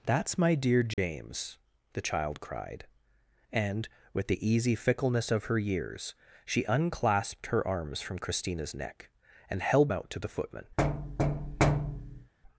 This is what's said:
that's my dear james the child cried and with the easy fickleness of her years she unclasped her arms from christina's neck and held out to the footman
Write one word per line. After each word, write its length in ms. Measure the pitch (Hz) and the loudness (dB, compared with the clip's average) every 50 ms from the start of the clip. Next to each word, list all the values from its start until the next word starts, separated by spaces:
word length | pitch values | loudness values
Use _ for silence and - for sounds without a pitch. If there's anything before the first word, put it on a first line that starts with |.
| _ | _
that's 300 | - 117 151 - - - | 2 0 0 0 -2 2
my 200 | - 175 170 170 | 4 4 4 4
dear 260 | 143 131 127 123 123 | 4 4 4 6 6
james 760 | 120 113 107 104 95 85 78 65 55 55 - - - - - _ _ _ _ _ _ _ _ | 4 2 0 -2 -2 -2 -4 -8 -10 -10 -10 -10 -10 -10 -12 _ _ _ _ _ _ _ _
the 80 | 107 | -6
child 380 | - - - 80 78 76 76 - | -4 -2 0 0 0 -2 -4 -6
cried 480 | - - 69 55 50 50 - - - - _ _ _ _ _ _ _ _ _ _ _ _ | -8 -8 -6 -6 -6 -8 -10 -12 -14 -18 _ _ _ _ _ _ _ _ _ _ _ _
and 360 | - 117 104 101 98 110 113 - - - - - _ | -2 0 0 0 -2 -4 -4 -6 -12 -20 -20 -4 _
with 160 | 101 98 - | -4 0 0
the 180 | 101 - - | 0 0 4
easy 260 | 107 113 117 117 123 113 | 2 4 4 4 2 0
fickleness 560 | - - - 123 - 135 131 120 120 110 - | 2 2 0 2 2 2 2 2 2 2 2
of 160 | 113 104 - | 0 0 0
her 140 | - 117 110 | 0 0 0
years 560 | 104 104 95 85 64 53 53 - - - - _ _ - - - _ | 2 0 0 -2 -2 -4 -8 -10 -12 -12 -14 _ _ -20 -20 -20 _
she 200 | - - 120 - | -2 -2 0 2
unclasped 840 | - 110 139 165 175 - - - 113 101 101 101 - - _ - | 4 2 2 2 0 0 2 2 4 4 4 2 -2 -10 _ -4
her 180 | - - 113 - | 0 0 2 2
arms 340 | - 95 87 80 73 67 - | 2 -2 -2 -2 -4 -6 -8
from 160 | - - 95 | -6 -6 -6
christina's 560 | 87 - - 87 - - 95 87 82 76 67 - | -6 -4 -4 -4 -4 -2 -4 -4 -4 -4 -6 -6
neck 380 | 69 67 - - _ - - _ _ _ - - - - | -8 -8 -8 -10 _ -20 -20 _ _ _ -20 -20 -20 -8
and 140 | - - 92 | -6 -4 -2
held 280 | - - - 139 147 143 | 0 4 6 6 6 4
out 220 | 98 85 - - | 2 -4 -4 -8
to 80 | - 92 | -8 -8
the 80 | 92 | -8
footman 380 | - - - - - - 53 - - - - - - - - - - - - - - - - - - - - - - - - - - - - - - - - - _ _ _ _ - _ | -6 -4 -6 -6 -6 -8 -14 -14 -4 -2 0 0 0 0 -4 -8 -8 -2 0 0 0 0 -2 -6 -8 0 2 4 4 4 2 -2 -4 -6 -8 -10 -12 -16 -18 -20 _ _ _ _ -20 _